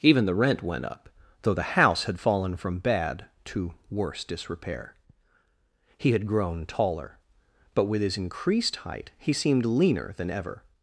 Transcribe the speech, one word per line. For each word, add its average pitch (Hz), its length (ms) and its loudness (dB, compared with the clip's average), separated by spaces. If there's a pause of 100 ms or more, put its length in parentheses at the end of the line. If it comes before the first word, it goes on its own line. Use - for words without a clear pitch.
Even 139 240 6
the 90 100 2
rent 123 280 2
went 67 220 -4
up, - 240 -10 (340)
though 107 100 2
the 90 80 0 (160)
house 120 280 4
had 92 140 -4
fallen 95 380 0
from 90 240 -4
bad 87 460 -2 (200)
to 87 280 -4 (160)
worse 98 340 -4
disrepair. - 720 -10 (1000)
He 131 160 2
had 107 140 0
grown 90 380 0
taller; 87 540 -4 (560)
but 101 100 4
with 104 160 0
his 101 160 -2
increased 180 600 -2
height - 400 -12
he - 160 -2
seemed 135 320 2
leaner 117 480 2
than 90 180 -4
ever. 82 320 -6 (200)